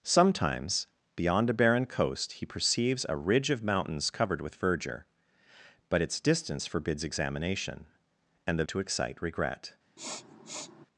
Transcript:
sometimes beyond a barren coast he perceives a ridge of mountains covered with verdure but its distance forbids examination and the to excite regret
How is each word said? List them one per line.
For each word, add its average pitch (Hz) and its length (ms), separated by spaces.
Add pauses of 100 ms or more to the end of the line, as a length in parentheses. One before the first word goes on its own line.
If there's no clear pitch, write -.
sometimes 90 840 (280)
beyond 92 360
a - 20
barren 120 320
coast - 480
he - 120
perceives 123 600
a 78 80
ridge 110 360
of 120 120
mountains 90 460
covered 95 320
with 76 140
verdure 76 500 (840)
but 87 120
its 78 180
distance 139 460
forbids 80 380
examination 76 800 (640)
and 82 100
the 80 60
to 80 160
excite 73 420
regret 78 540 (1200)